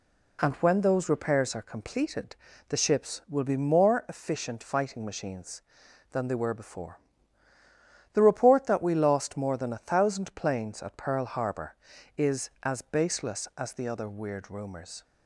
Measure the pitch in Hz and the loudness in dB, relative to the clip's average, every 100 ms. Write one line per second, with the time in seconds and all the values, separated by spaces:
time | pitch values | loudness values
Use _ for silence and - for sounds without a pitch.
0 | _ _ _ - 147 - 170 196 196 190 | _ _ _ -2 -2 2 4 4 4 4
1 | 170 147 - 143 127 117 - 113 - 254 | 2 -2 2 2 2 -4 -10 -12 -6 -4
2 | 311 - - - - - _ 147 - 139 | -4 -4 -10 -18 -20 -20 _ -2 2 2
3 | - - - 143 135 135 143 160 202 247 | 0 -14 -6 -4 0 0 4 6 6 4
4 | - - - 156 - 117 - 139 135 - | -2 -12 -6 -6 -6 -10 -2 -2 -2 -6
5 | 107 - 101 92 - - _ _ - _ | -8 -8 -10 -10 -14 -18 _ _ -20 _
6 | _ 135 127 123 117 113 - - 85 - | _ -6 -4 -2 -2 -4 -10 -12 -12 -14
7 | _ _ _ _ _ _ _ _ _ _ | _ _ _ _ _ _ _ _ _ _
8 | _ 214 214 202 247 262 269 202 175 160 | _ 6 6 8 6 6 4 0 2 4
9 | 151 143 - 143 135 131 123 113 - 180 | 4 4 0 -4 -2 -2 -4 -8 0 2
10 | 208 190 190 - 156 127 110 104 90 - | 2 0 -10 -4 -2 -2 -4 -10 -14 -8
11 | - 135 123 - 110 92 78 _ _ - | -4 -2 -2 -2 -4 -4 -12 _ _ -20
12 | - - 143 135 - _ 131 127 - 151 | -14 -2 0 0 -6 _ -6 -6 -4 -2
13 | 170 - 131 98 - - 127 - 123 117 | 0 -2 -6 -6 -10 -8 -8 -6 -6 -6
14 | 107 101 107 101 - 101 104 87 80 - | -8 -8 -8 -8 -10 -12 -10 -12 -14 -18
15 | _ _ | _ _